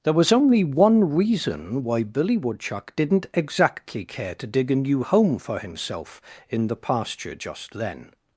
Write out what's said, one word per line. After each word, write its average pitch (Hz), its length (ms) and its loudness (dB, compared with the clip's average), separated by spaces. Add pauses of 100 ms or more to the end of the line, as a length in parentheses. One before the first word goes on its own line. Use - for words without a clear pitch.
There 156 100 0
was 165 180 4
only 240 320 6
one 175 500 4
reason 135 720 -2
why 117 180 0
Billy 135 340 -2
Woodchuck 113 600 -6
didn't 180 400 0
exactly - 680 -2
care 92 300 -10
to - 140 -12
dig 127 240 0
a 135 40 4
new 135 280 0
home 190 360 2
for 101 220 -8
himself - 640 -10 (280)
in 113 180 -2
the 110 80 -4
pasture 107 580 -4
just - 400 -14
then. 87 380 -10 (240)